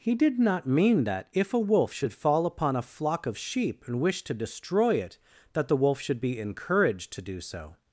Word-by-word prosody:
He 235 +1 +2
did 270 0 +3
not 190 - +3
mean 155 - +5
that 95 -4 -4
if 195 +3 0
a 240 - +3
wolf 215 -1 +3
should 140 -6 -3
fall 155 +2 +2
upon 150 -6 -1
a 120 - -2
flock 150 +5 -4
of 115 -3 -4
sheep 255 - -3
and 120 -1 -4
wish 185 +2 +1
to - - -5
destroy 180 - 0
it, - - -4 0.4
that 155 -2 0
the 150 - +3
wolf 140 0 +2
should 140 -5 -3
be 125 -2 -2
encouraged 105 - 0
to - - -9
do 95 -2 -9
so. 85 -2 -11
145 Hz, 220 wpm, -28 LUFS, 115-190 Hz, 0.4 s, mean